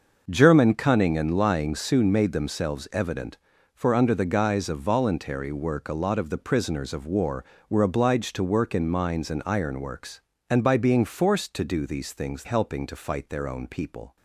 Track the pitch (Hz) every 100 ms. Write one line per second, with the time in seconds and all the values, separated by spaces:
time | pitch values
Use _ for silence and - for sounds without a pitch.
0 | _ _ - 90 151 160 113 110 143 117
1 | 92 78 78 87 107 85 76 73 - 135
2 | 101 107 104 78 73 - 82 71 - 98
3 | 87 67 60 - _ _ _ _ 127 117
4 | 123 107 92 104 107 101 90 76 71 117
5 | 123 80 - 69 69 73 80 73 - 78
6 | 92 107 80 87 - 127 92 76 67 78
7 | 71 101 82 65 - - _ 107 101 113
8 | 123 127 - - 92 107 117 95 82 90
9 | 87 82 73 76 87 104 76 67 67 62
10 | - - _ _ _ 123 120 131 123 123
11 | 107 - 180 208 - - 80 85 69 71
12 | 65 - 69 71 - 117 104 71 69 73
13 | - 73 - 76 69 64 62 - 76 58
14 | 57 _